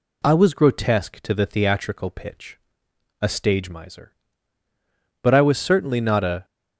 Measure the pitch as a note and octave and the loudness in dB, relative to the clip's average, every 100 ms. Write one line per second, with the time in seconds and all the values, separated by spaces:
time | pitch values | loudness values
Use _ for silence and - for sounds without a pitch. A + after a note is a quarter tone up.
0 | _ _ D#3+ D#3+ G3 - D3 - - A2 | _ _ 0 4 4 6 2 4 -2 -2
1 | - - - G2+ G2+ G#2+ G2+ G2+ - - | -2 -14 -6 -2 -2 0 0 -2 -4 -8
2 | F#2 - - - - - _ _ _ _ | -10 -10 -14 -14 -20 -20 _ _ _ _
3 | _ _ G#2 - G#2+ G2 F#2 E2 E2 - | _ _ -6 -2 -2 -2 -4 -16 -18 -20
4 | - _ _ _ _ _ _ _ _ _ | -20 _ _ _ _ _ _ _ _ _
5 | _ _ B2 C3+ D3 C3+ - F#3+ E3 A#2+ | _ _ 2 4 2 0 0 -2 0 -4
6 | A2+ G#2 F#2 F2 - _ _ | 0 -2 -2 -6 -10 _ _